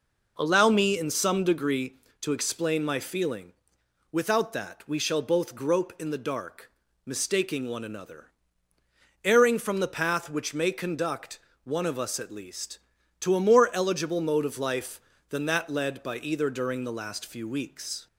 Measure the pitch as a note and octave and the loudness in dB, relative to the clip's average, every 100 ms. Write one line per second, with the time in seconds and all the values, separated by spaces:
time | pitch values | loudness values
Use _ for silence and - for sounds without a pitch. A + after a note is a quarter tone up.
0 | _ _ _ - D#3 F#3+ A3 G#3 G3 F#3+ | _ _ _ -6 2 6 8 8 4 2
1 | D#3 - F#3+ F#3+ F3+ D#3+ C#3+ C3+ C3 _ | -2 0 2 2 2 2 2 0 -2 _
2 | _ _ - C#3 - - E3 D#3+ D3+ C3+ | _ _ -4 -2 -2 -2 0 0 0 -4
3 | - F#3 E3+ A2 F2+ _ _ _ _ _ | -4 -4 -2 -4 -12 _ _ _ _ _
4 | _ E3 E3+ A3 G#3+ C3 F#2 - - D3+ | _ -4 2 0 0 -4 -8 -14 -6 -4
5 | - D#3 C3 F3 E3 A#2+ C3+ F3+ F#3 - | 0 -2 2 0 0 -6 0 0 0 -8
6 | D#3+ C#3+ B2 C3 F2 - - _ _ _ | -8 -6 -4 -6 -6 -16 -20 _ _ _
7 | - C3 - F#3+ F#3 C#3+ B2+ A#2 A2 G#2+ | -8 -6 0 0 0 -4 -4 -6 -8 -10
8 | F2 D#2 - _ _ _ _ _ _ _ | -14 -18 -20 _ _ _ _ _ _ _
9 | _ _ F#3 A#3 A#3+ A#3 - G3 F#3 - | _ _ 4 6 6 4 0 -2 -2 0
10 | E3 F3 - D3+ - D3 F3 F#3 F3+ D#3 | 0 0 -2 -6 -4 -2 -2 -2 -6 -4
11 | E3 C3+ - - _ _ B2 D#3 F3 B2+ | -4 -4 -10 -18 _ _ -6 -2 -2 -4
12 | A#2+ - A2 G#2 F#2 - - - _ _ | -6 -6 -8 -12 -12 -12 -12 -14 _ _
13 | _ _ F3+ F#3 G3 A#3+ A#3 F#3 F#3 F3+ | _ _ 0 4 8 8 8 2 0 0
14 | D#3 F3 D#3 D3+ D3 B2 C3+ B2+ A#2+ - | -2 -2 2 2 0 -2 -2 -2 -4 -16
15 | _ _ _ C#3+ D3 E3+ D#3+ C#3+ C#3 C3 | _ _ _ -4 0 0 0 -2 -2 -4
16 | C3 A#2+ D3 D3+ D3 B2 B2+ B2+ B2 A2+ | -8 -6 -4 -2 -2 0 -4 -2 -4 -6
17 | G#2+ G2+ - A#2+ A2+ C#3 A#2+ - - - | -8 -10 -12 -10 -6 -4 -6 -10 -10 -10
18 | - | -12